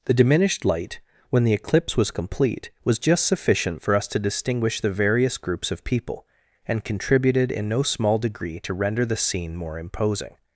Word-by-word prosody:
The 130 - +3
diminished 145 +10 +4
light, 470 - -1 0.3
when 125 -3 +3
the 115 -2 +4
eclipse 160 +11 +1
was 110 -4 +2
complete, 100 +8 -2
was 120 -2 +1
just 170 +5 +3
sufficient 95 - +1
for 100 - +2
us 100 - 0
to - - -1
distinguish 110 +3 -1
the 110 - +1
various 105 +6 +2
groups 90 -1 -4
of - - -6
people, 120 -2 -4 0.4
and 110 -2 -2
contributed 130 +4 +2
in 105 -1 -4
no 120 +5 +1
small 110 -6 +2
degree 105 -8 -5
to 95 - -5
render 100 +6 0
the 115 -1 -2
scene 85 -6 -1
more 80 -2 -8
imposing. 100 +5 -4
110 Hz, 180 wpm, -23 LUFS, 100-125 Hz, 0.4 s, diminished